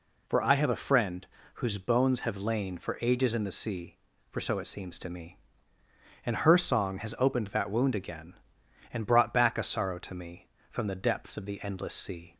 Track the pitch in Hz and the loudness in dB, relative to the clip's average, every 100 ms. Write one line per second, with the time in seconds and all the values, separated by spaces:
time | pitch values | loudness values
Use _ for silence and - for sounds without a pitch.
0 | _ _ _ 123 113 135 143 113 - 135 | _ _ _ 0 4 4 2 -2 4 4
1 | 98 90 - - - - 120 101 - 120 | 4 -4 -12 -20 -20 -4 0 0 4 4
2 | 131 127 123 98 104 110 95 90 - 104 | 4 2 -2 -2 -2 -2 -2 -6 -6 -2
3 | 120 123 127 113 101 - 113 92 85 _ | 0 2 2 2 0 0 -2 -4 -8 _
4 | _ _ _ 123 - 101 92 - 92 - | _ _ _ -6 -2 -2 -2 -4 -6 -6
5 | 87 87 82 - _ _ _ _ _ _ | -6 -8 -12 -18 _ _ _ _ _ _
6 | - - - 113 151 175 - 120 98 95 | -20 -8 -4 2 6 6 4 2 0 -2
7 | 110 - 135 131 101 110 101 110 135 110 | -6 0 2 2 -2 -2 -2 0 0 0
8 | 92 80 82 - _ _ _ _ - 113 | -6 -12 -14 -20 _ _ _ _ -8 -6
9 | 107 120 113 123 120 - - - 98 90 | 4 4 4 2 2 2 -2 -2 -2 -4
10 | - 90 87 87 _ _ _ - 107 95 | -8 -10 -10 -14 _ _ _ -4 -4 0
11 | 120 104 - - 98 101 101 95 92 - | -2 -2 -4 -6 -4 -6 -6 -6 -2 -2
12 | - 87 85 | -2 -6 -10